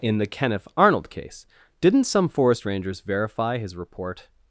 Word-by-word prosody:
In 110 -3 0
the 105 - 0
Kenneth 105 -1 -4
Arnold - - +4
case, - - -14 0.3
didn't 255 +10 +5
some 205 -7 +2
forest 125 -7 +1
rangers 95 -2 -6
verify 110 +5 -3
his 100 -5 -10
report? 90 +1 -11
110 Hz, 160 wpm, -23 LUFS, 95-125 Hz, 0.3 s, didn't